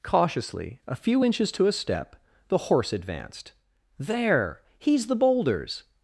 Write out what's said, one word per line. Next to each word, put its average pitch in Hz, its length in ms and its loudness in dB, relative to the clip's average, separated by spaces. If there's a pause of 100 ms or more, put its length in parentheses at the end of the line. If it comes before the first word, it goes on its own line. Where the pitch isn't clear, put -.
Cautiously, 120 840 -2
a 131 80 -6
few 254 280 0
inches 233 300 0
to 185 140 2
a 202 60 2
step, - 440 -4 (320)
the - 100 2
horse - 340 2
advanced. 90 600 -10 (460)
"There! 165 640 0 (160)
He's 285 300 2
the 254 80 0
boulders! 220 680 0 (200)